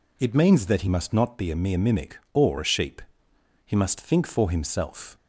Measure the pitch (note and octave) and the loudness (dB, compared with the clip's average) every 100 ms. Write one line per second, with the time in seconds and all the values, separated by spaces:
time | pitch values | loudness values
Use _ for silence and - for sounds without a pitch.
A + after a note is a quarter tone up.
0 | _ _ B2 B2 F3+ E3+ F#2+ F#2+ F#2 F2+ | _ _ 0 4 6 4 4 0 0 -2
1 | - G#2+ A#2+ - F2 D#2+ F#2+ F2+ A2 G#2+ | 0 0 0 -2 -6 -2 -2 0 0 0
2 | - - _ C#3+ B2+ C#2 - - C#2+ - | -4 -18 _ 2 2 0 -4 -4 -4 -8
3 | - _ _ _ _ _ _ G#2 F#2+ - | -20 _ _ _ _ _ _ -2 0 -4
4 | - E3+ - - G2 E2 D2 - D#2 - | -2 -2 0 -2 0 -2 -4 -6 -6 -10
5 | - - | -20 -20